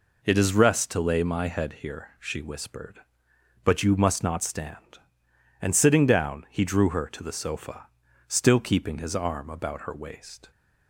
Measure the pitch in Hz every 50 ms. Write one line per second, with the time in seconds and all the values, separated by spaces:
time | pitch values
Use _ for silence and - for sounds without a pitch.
0 | _ _ _ _ _ 101 95 101 101 98 95 104 117 117 101 - - - - 92
1 | 82 85 82 82 85 87 85 85 90 87 - 85 80 76 - - - 73 71 78
2 | - - _ _ - - - 76 73 78 73 - - - - - - - - -
3 | _ _ _ _ _ _ _ _ _ _ _ _ _ 156 151 - - 101 101 95
4 | 101 95 - - - 87 80 85 - - - - 78 76 - - _ _ - -
5 | _ _ _ _ _ _ _ _ _ _ _ _ - 95 92 - - 147 143 156
6 | 147 123 117 90 78 71 69 71 - _ _ - 101 87 98 101 101 92 82 87
7 | 73 - - - - - - - - 80 78 - - - - - - _ _ _
8 | _ _ _ _ _ _ - - - 123 123 120 - - 101 87 - 82 78 76
9 | 82 82 98 95 87 87 80 71 67 80 80 82 80 76 73 - - - 87 73
10 | 76 73 - - - - - - - - _ _ _ _ _ _ _